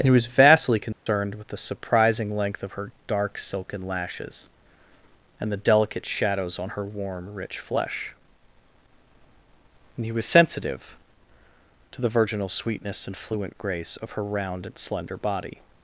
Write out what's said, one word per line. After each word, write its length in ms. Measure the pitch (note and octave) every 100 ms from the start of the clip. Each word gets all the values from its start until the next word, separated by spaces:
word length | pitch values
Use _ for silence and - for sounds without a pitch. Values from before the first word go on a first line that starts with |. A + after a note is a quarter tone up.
and 60 | C3+
He 40 |
was 140 | B2+
vastly 540 | A2+ - C#3 D#3 - A2
concerned 560 | - - - G#2 G2+
with 140 | G#2 G#2+
the 80 | G2+
surprising 760 | - G2+ - A2+ A2 A2 G#2
length 280 | G#2 G2+ G2
of 100 | G2+
her 220 | - G2+ _ -
dark 280 | G#2 G#2 -
silken 480 | - G2 F#2 G2
lashes 640 | F#2 F#2 F2+ - - - - _ _ _ _ _ _ _ _ _
and 100 | A2
the 60 | G2+
delicate 480 | - G#2+ G#2+ - -
shadows 540 | - G#2+ G2 F2+ F#2+
on 100 | F#2+
her 160 | G#2+ G2+
warm, 440 | G#2 G2 F#2 F2+
rich 240 | G#2 - -
flesh. 560 | - A#2 - - - - _ _ _ _ _ _ _ _ _ _ - _ _ _ _ _ _ -
And 100 | A2+
he 60 |
was 160 | A2+
sensitive 720 | G#2+ E3+ E3 - D#2 C2 - - _ _ _ _ _ _ _ _ _
to 80 | -
the 80 | A#2+
virginal 400 | A#2 G#2+ G#2 F#2+
sweetness 580 | - A#2 G#2 G2+ F#2+ -
and 80 |
fluent 420 | F#2+ - A2 G2 -
grace 400 | G#2 F2 E2 -
of 80 | -
her 140 | -
round 400 | G#2 G2+ F#2+ F#2
and 120 | F#2+ -
slender 400 | - F#2+ F2 F#2
body. 420 | G#2 G2 F2 - _ _